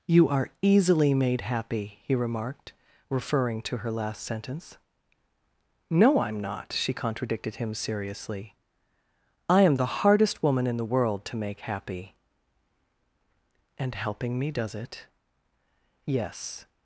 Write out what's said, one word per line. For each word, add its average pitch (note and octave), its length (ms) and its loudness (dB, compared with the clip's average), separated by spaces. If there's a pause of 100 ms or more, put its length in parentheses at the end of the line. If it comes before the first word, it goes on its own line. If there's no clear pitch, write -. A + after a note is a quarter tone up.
"You E3+ 200 6
are C3+ 220 -2 (140)
easily F3+ 500 4
made B2+ 280 2
happy," G#2+ 600 -4
he C3+ 120 0
remarked, A#2 580 -4 (360)
referring B2 540 0
to - 140 -4
her A2+ 140 -6
last A2 320 -4
sentence. A#2+ 540 -8 (1120)
"No, G#3+ 280 6
I'm G#2+ 200 -2
not," G2 340 -8
she - 200 -4
contradicted A2 640 -4
him A2 200 -4
seriously. G2+ 800 -8 (920)
"I F#3+ 140 6
am E3 140 6
the B2 260 -2
hardest G#3 400 4
woman B2+ 240 2
in A#2+ 120 0
the A#2 120 -4
world A2+ 360 2
to - 100 -8
make G#2 260 -4
happy." G2 540 -8 (1600)
"And B2+ 160 -4
helping A2+ 460 -4
me C#3 100 -4
does A#2+ 240 -4
it?" - 320 -12 (1000)
"Yes." - 600 -6 (200)